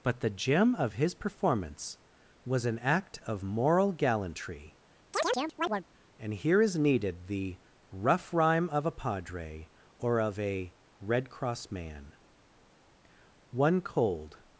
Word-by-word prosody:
But 125 -1 -1
the 115 - +2
gem 140 - +4
of 115 - -1
his 155 - 0
performance 120 - -2 0.5
was 125 -1 0
an 115 -1 -1
act 150 - +1
of 105 -3 -4
moral 155 - +3
gallantry: 85 - -2 1.4
and 105 -1 -6
here 160 - +4
is 215 -6 +3
needed 105 - +2
the 95 -2 -5 0.3
Rough 135 - +1
Rhyme 165 +1 +4
of 150 +1 0
a 165 - +1
Padre 85 - -7 0.3
or 120 -1 +1
of 110 -2 -1
a 95 -3 -4 0.2
Red 120 +6 -1
Cross 120 -3 -6
Man. 80 -6 -10 1.4
One 150 +8 +4
cold 75 - -2
115 Hz, 125 wpm, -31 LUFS, 95-150 Hz, 1.4 s, gem